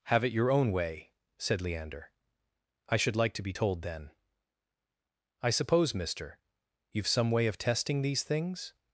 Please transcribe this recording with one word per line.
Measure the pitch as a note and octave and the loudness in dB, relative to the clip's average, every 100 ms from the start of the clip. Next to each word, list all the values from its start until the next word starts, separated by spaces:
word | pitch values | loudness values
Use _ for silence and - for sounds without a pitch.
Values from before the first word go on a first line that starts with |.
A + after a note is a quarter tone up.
"Have | - A#2 | 2 2
it | A#2+ | 4
your | A2 B2 | 2 4
own | C#3 A#2+ | 4 4
way!" | F#2 E2+ D#2 - _ _ _ | 2 -2 -6 -16 _ _ _
said | - G2 | -2 -2
Leander. | F2+ E2 D#2 C#2+ - _ _ _ _ _ _ _ - | 0 -4 -6 -12 -14 _ _ _ _ _ _ _ -2
"I | A2+ | 0
should | - | 2
like | G#2+ A2+ | 2 0
to | - | -2
be | G2 | -6
told, | F#2 G#2+ F2+ | 0 0 0
then. | E2+ D#2+ D2 _ _ _ _ _ _ _ _ _ _ _ _ _ | -6 -10 -12 _ _ _ _ _ _ _ _ _ _ _ _ _
I | B2 | -2
suppose, | - C#3 E3+ E3 | 0 2 4 4
mister, | F#2+ E2 - D2+ - _ _ _ _ _ | -2 -6 -6 -10 -14 _ _ _ _ _
you've | G#2+ G2 | -4 0
some | - A#2 | 0 2
way | A#2 A#2 | 2 2
of | G2 | 0
testing | - A#2 - C#3+ | -2 0 -2 -2
these | C#3 C#3 | -2 -4
things?" | - D#3 F3 F3+ - _ _ | -2 -4 -2 -8 -12 _ _